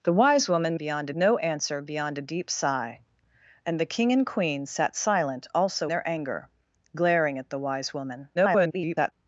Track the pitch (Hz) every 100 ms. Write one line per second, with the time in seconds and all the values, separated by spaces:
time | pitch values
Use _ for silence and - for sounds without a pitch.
0 | - 175 262 294 - 170 165 165 151 147
1 | 147 151 190 240 165 147 - 143 147 151
2 | 147 143 139 165 - - 151 131 117 117
3 | _ _ _ _ _ _ - 165 160 -
4 | 240 254 254 - 170 143 139 - 156 -
5 | 214 196 147 127 - 165 190 - 156 165
6 | - 165 139 85 - _ _ _ _ 156
7 | 175 170 151 135 131 139 139 135 131 147
8 | 135 127 139 175 196 165 170 185 165 160
9 | 139 _